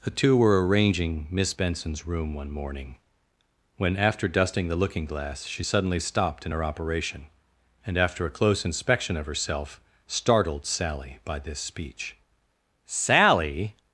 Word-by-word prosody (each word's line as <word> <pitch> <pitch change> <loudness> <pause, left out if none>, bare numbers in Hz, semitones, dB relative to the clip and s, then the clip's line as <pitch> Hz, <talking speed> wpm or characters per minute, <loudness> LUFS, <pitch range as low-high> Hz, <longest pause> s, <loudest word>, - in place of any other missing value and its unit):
The - - -4
two 135 -2 +4
were 105 -6 +6
arranging 90 -6 +2
Miss 95 0 0
Benson's 85 -4 -4
room 80 -3 -4
one 70 0 -9
morning, 70 -3 -9 0.8
when, 95 -1 0
after 105 0 +2
dusting 95 0 +1
the 85 - -2
looking 85 -4 -2
glass, 70 -2 -7
she - - -6
suddenly 95 -4 +1
stopped - - -2
in 80 - -6
her 80 0 -3
operation, 80 0 -4 0.6
and 90 - -4
after 90 -1 +1
a - - -6
close 105 -2 +2
inspection 85 -2 0
of 75 -1 -7
herself, 75 0 -4 0.3
startled 70 -3 +2
Sally 75 -6 -4
by 80 -3 -6
this 75 +1 -9
speech: - - -8 0.7
"Sally! 95 - +4
85 Hz, 145 wpm, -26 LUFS, 75-95 Hz, 0.8 s, were